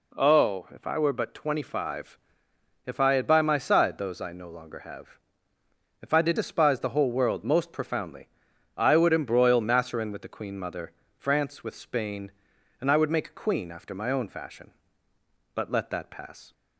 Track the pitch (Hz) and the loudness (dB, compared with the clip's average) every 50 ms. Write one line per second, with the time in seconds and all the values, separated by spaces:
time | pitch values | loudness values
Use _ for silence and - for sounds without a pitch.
0 | _ _ - - 135 143 156 156 131 107 98 92 87 - 71 - - 135 139 156 | _ _ -4 2 4 6 6 6 6 4 0 -4 -8 -12 -20 -10 -6 -4 -2 0
1 | 151 143 131 117 117 - _ - _ 151 147 156 139 - - 101 87 80 71 76 | 0 0 0 -2 -4 -6 _ -8 _ -4 -4 -4 -4 -6 -6 -6 -4 -4 -6 -8
2 | 76 - - _ _ _ _ _ _ _ _ _ _ _ _ _ _ - 123 - | -10 -12 -20 _ _ _ _ _ _ _ _ _ _ _ _ _ _ -10 -2 0
3 | 135 135 135 135 120 113 156 160 156 156 151 143 - - 208 175 127 95 90 - | 2 2 2 2 2 4 4 4 4 2 0 0 2 2 4 4 4 2 0 -4
4 | 101 95 90 - 95 87 85 90 90 87 82 85 80 78 80 76 - 82 71 67 | -6 -6 -4 -6 -8 -8 -8 -10 -12 -12 -12 -14 -14 -12 -14 -12 -12 -12 -12 -12
5 | 71 - - _ _ _ _ _ _ _ _ _ _ _ _ _ _ _ _ _ | -14 -16 -20 _ _ _ _ _ _ _ _ _ _ _ _ _ _ _ _ _
6 | - - - 160 160 160 165 214 190 - - - 156 147 135 120 - 123 113 147 | -4 2 2 2 4 2 0 0 -4 -2 2 4 4 4 4 2 -2 0 2 2
7 | 143 127 117 131 127 117 101 87 92 117 147 175 165 - - - 127 - 123 113 | 2 2 2 2 2 2 0 0 0 2 2 2 2 -2 -8 -8 -6 -4 -4 -4
8 | 95 82 69 67 67 _ _ _ _ _ _ _ _ _ _ - 113 127 147 165 | -4 -6 -10 -16 -18 _ _ _ _ _ _ _ _ _ _ 0 2 4 6 6
9 | 170 170 156 160 147 110 113 123 123 123 123 120 110 110 120 127 123 - - 117 | 6 4 4 2 2 2 4 4 6 6 4 4 4 4 2 2 2 0 -4 -4
10 | 110 107 101 101 - 110 - - 110 101 98 98 92 90 85 90 85 82 _ _ | -4 -4 -6 -8 -10 -12 -12 -10 -10 -8 -6 -6 -8 -6 -6 -8 -10 -10 _ _
11 | _ _ _ _ - 135 143 147 143 135 - - - 113 - - - _ - 120 | _ _ _ _ -2 0 2 2 0 -2 -6 -10 -10 -10 -10 -10 -12 _ -4 -4
12 | 110 104 101 101 98 98 _ _ _ _ _ _ _ _ _ _ 131 139 147 156 | -2 -2 -6 -8 -8 -12 _ _ _ _ _ _ _ _ _ _ 0 2 2 2
13 | 156 147 160 160 - - _ - - 226 190 123 90 85 85 90 - - 98 95 | 2 2 0 -4 -4 -6 _ -6 -2 -2 -2 -2 -4 -6 -10 -14 -12 -10 -8 -6
14 | 107 120 135 135 117 - - 80 71 69 - - - - _ _ _ _ _ _ | -4 -2 -2 -2 -4 -6 -8 -12 -12 -12 -14 -18 -20 -20 _ _ _ _ _ _
15 | _ _ _ _ _ _ _ _ _ _ _ 107 107 90 117 117 107 _ 101 87 | _ _ _ _ _ _ _ _ _ _ _ -6 -4 -2 -2 -2 -2 _ -6 -6
16 | 80 _ - - 73 - - - - - _ _ _ _ _ | -6 _ -14 -14 -14 -14 -16 -20 -20 -20 _ _ _ _ _